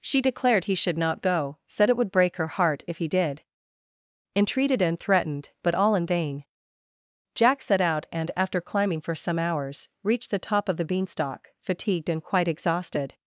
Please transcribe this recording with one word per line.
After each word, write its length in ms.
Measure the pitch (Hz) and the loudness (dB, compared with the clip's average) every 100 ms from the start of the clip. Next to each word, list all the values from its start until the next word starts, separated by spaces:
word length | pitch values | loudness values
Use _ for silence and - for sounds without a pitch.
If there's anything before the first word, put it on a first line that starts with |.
She 180 | - 269 | 0 0
declared 460 | 262 - 254 214 | 0 0 2 2
he 100 | 185 | 0
should 220 | 190 - 160 | 0 0 0
not 240 | 165 160 | -2 0
go; 380 | 185 180 143 147 _ | 0 0 -2 -8 _
said 220 | - 208 | 2 2
it 60 | |
would 160 | 240 208 | 4 2
break 260 | 190 180 - | 2 2 0
her 100 | 160 | -6
heart 360 | - 170 143 - | 0 0 0 -6
if 100 | 165 | -6
he 100 | 160 | -2
did; 360 | 185 165 143 _ _ _ _ _ _ _ _ _ | 0 0 -4 _ _ _ _ _ _ _ _ _
entreated 460 | 208 208 - 269 247 | 0 0 0 0 2
and 180 | 175 170 | 0 -2
threatened, 520 | - 190 156 143 - _ | 2 2 2 -6 -8 _
but 140 | 175 | -2
all 180 | 165 208 | 2 2
in 120 | 202 170 | 2 0
vain. 360 | 175 156 143 - _ _ _ _ _ _ _ _ | 0 -2 -6 -12 _ _ _ _ _ _ _ _
Jack 260 | - 233 277 | 2 4 4
set 180 | - 190 | 0 2
out, 280 | 175 156 - | 2 0 -4
and, 200 | 165 160 | -4 -4
after 240 | - 185 185 | -2 -2 -2
climbing 400 | - 208 202 160 | -2 -2 0 -2
for 160 | - | -4
some 240 | 160 - 165 | -4 -2 -2
hours, 480 | 170 160 139 147 - _ | 0 -2 -4 -8 -12 _
reached 280 | 196 233 - | -2 -2 -2
the 80 | 190 | -6
top 280 | - 208 202 | 0 0 0
of 100 | 170 | -2
the 80 | |
beanstalk, 640 | 160 185 190 - 139 - _ _ | 0 0 -2 -2 -4 -6 _ _
fatigued 480 | - - - 175 156 | -6 -2 0 -2 -2
and 140 | 160 | -4
quite 240 | - 185 175 | 0 0 0
exhausted. 680 | 156 175 170 175 151 139 _ _ _ | -2 -2 -2 -2 -4 -6 _ _ _